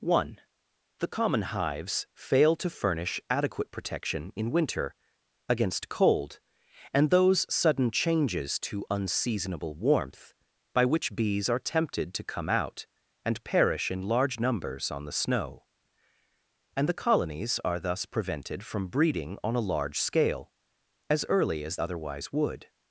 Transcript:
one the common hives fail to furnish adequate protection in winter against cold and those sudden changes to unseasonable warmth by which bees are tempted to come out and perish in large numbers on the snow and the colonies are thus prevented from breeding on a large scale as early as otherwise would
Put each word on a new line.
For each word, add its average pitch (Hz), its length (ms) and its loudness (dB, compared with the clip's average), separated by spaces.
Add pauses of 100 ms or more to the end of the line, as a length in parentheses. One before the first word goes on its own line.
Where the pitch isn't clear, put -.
one 107 400 0 (560)
the - 100 -2
common 175 360 0
hives 87 720 -4
fail 151 400 4
to 170 160 -4
furnish 87 580 -2
adequate 127 400 -2
protection - 640 -6
in 110 140 -2
winter 120 460 0 (520)
against 110 420 0
cold 87 500 2 (520)
and 143 200 4
those 185 420 6
sudden 131 380 2
changes 113 680 0
to 101 280 -6
unseasonable 95 840 -2
warmth 95 580 0 (400)
by 127 120 6
which 127 300 0
bees 101 340 0
are 123 100 0
tempted 120 560 -2
to - 80 -6
come 82 260 -4
out 95 380 -2 (360)
and 117 200 -2
perish 104 480 2
in 92 100 -4
large 120 380 0
numbers 92 500 -2
on 73 160 -4
the - 140 -4
snow 78 480 -2 (1080)
and 143 140 0
the 180 100 -4
colonies 104 640 0
are 87 160 0
thus 90 280 -2
prevented 90 580 -4
from 98 220 -2
breeding 98 560 0
on 117 120 0
a 117 120 0
large 73 320 -2
scale 90 520 0 (600)
as 151 180 0
early 101 340 2
as 80 160 -6
otherwise 78 540 -4
would 117 380 -2 (200)